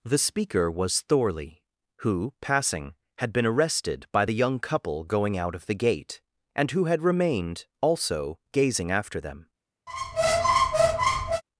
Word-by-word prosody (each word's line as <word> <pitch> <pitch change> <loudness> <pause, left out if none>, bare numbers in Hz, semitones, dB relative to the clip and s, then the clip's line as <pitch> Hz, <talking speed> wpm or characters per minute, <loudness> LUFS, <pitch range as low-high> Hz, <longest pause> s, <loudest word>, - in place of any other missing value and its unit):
The 140 +5 +2
speaker 145 - +2
was 90 +2 +1
Thorley, 90 - -1 0.4
who, 110 +5 -2
passing, 140 - 0 0.2
had 125 -2 -2
been 120 0 +1
arrested 155 +8 +1
by 100 0 +3
the 110 - 0
young 125 +2 +1
couple 115 - -3
going 105 +3 -1
out 90 +1 -4
of 85 - -18
the 105 - -1
gate, 95 -8 -1 0.3
and 140 -2 +1
who 185 +4 +1
had 165 -1 +1
remained, 160 - 0
also, 140 - 0
gazing 120 -10 +1
after 105 +1 -2
them. - - -13
115 Hz, 135 wpm, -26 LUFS, 90-145 Hz, 0.4 s, by